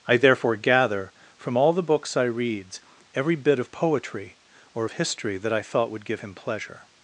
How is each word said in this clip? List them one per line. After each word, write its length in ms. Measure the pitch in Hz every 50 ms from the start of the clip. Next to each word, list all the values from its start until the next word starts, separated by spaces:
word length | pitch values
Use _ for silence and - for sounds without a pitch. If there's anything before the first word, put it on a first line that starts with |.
| _
I 100 | - 123
therefore 380 | 120 139 131 127 - - 120 113
gather 560 | 104 107 135 123 131 131 110 104 98 95 92 _ - - - _
from 200 | _ - 139 123
all 160 | 123 139 160 170
the 100 | 185 180
books 340 | 156 156 147 - - -
I 60 | 139 127
reads 580 | 123 113 120 123 120 110 101 95 95 - - _ _ - _ - _ -
every 220 | 127 139 160 170
bit 240 | 147 123 151 143 123
of 140 | 120 -
poetry 640 | - - - 165 151 123 - - - 104 101 98 - _ _ _ _ - - _ _
or 120 | 117 113
of 80 | 110
history 460 | - - 170 - - - - 110 98
that 160 | 95 98 113 110
I 80 | 107
thought 300 | 101 - - 127 117 117
would 140 | 110 107 104
give 160 | - 110 101
him 160 | - 104 95
pleasure. 520 | - - 127 113 104 - - - - - _ _ _